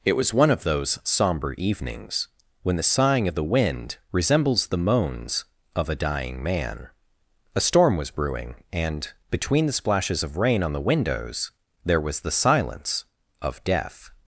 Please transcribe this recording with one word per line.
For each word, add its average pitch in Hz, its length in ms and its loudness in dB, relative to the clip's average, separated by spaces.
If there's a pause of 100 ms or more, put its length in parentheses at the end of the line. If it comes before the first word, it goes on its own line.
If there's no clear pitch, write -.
It 98 100 4
was 127 200 0
one 139 160 6
of 131 140 0
those 73 400 0
somber 78 560 0
evenings 104 680 -4 (360)
when 90 120 2
the 82 80 -2
sighing 131 440 2
of 85 100 0
the 80 80 0
wind 78 540 0 (160)
resembles 135 560 2
the 87 100 0
moans 101 680 0 (300)
of 76 140 0
a 76 100 -2
dying 67 420 -4
man; 71 460 -4 (720)
a 98 40 2
storm 156 360 4
was 73 160 -4
brewing, 62 500 -4 (100)
and 80 400 -4 (160)
between 147 380 2
the 139 120 -2
splashes 95 440 0
of 76 140 -6
rain 110 260 2
on 78 100 0
the 73 160 -2
windows 69 600 -2 (340)
there 82 160 4
was 76 200 -4
the 80 100 -6
silence - 760 0 (360)
of 69 220 -6
death. - 480 -2 (140)